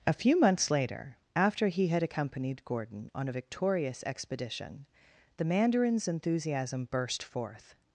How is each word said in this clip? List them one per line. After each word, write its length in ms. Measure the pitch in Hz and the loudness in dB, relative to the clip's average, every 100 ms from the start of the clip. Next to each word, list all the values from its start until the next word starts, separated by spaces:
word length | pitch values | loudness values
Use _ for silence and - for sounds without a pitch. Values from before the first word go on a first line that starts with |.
| - | 0
A 60 | |
few 260 | - 240 349 | 2 4 6
months 320 | 233 185 - | 6 4 2
later, 460 | 147 127 - 135 - _ | 0 0 -6 -12 -18 _
after 320 | - 202 - 208 | 2 2 2 0
he 220 | 170 180 | 2 2
had 140 | 170 | 2
accompanied 600 | 165 - 143 131 131 131 | 0 -2 -4 -2 -4 -6
Gordon 480 | - 120 110 104 110 | -4 -6 -4 -10 -10
on 140 | - 135 | -6 -4
a 60 | |
victorious 720 | 127 - - 190 185 135 123 | -4 -8 -2 0 0 -2 -4
expedition, 840 | - - - 127 120 - 87 147 139 _ - _ _ - | -8 -8 -8 -6 -6 -8 -10 -12 -16 _ -20 _ _ -4
the 80 | |
Mandarin's 640 | 165 185 233 240 240 226 185 | 0 2 4 4 2 2 0
enthusiasm 800 | 165 170 165 156 139 127 131 123 | -2 0 0 0 -2 -2 -4 -2
burst 320 | 127 123 - | -2 -2 -6
forth. 520 | - 127 110 110 - - _ | -6 -6 -6 -10 -20 -20 _